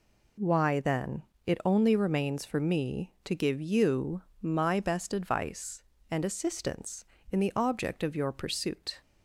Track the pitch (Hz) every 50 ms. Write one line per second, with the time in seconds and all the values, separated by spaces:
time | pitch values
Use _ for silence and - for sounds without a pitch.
0 | _ _ _ _ _ _ _ - 208 170 170 160 156 151 143 143 139 143 135 127
1 | 135 - 135 156 - _ _ _ _ - 175 - - 185 190 208 220 226 220 208
2 | 202 180 156 147 143 139 139 139 - - - 147 147 165 180 156 135 127 143 147
3 | 180 - _ _ _ - 180 - 147 143 135 139 156 165 202 233 220 160 131 131
4 | 135 143 165 185 - _ _ - - 160 160 156 160 165 180 202 196 180 170 175
5 | - - - 202 180 - - - - - - - - - - - _ _ _ _
6 | - _ 165 160 160 196 - - - 349 - - - - - - - - - -
7 | - _ _ _ _ - - 190 196 196 - 214 233 254 247 220 - - - -
8 | - 156 156 151 143 135 135 - - 156 - - - 160 - _ _ - - -
9 | _ _ _ _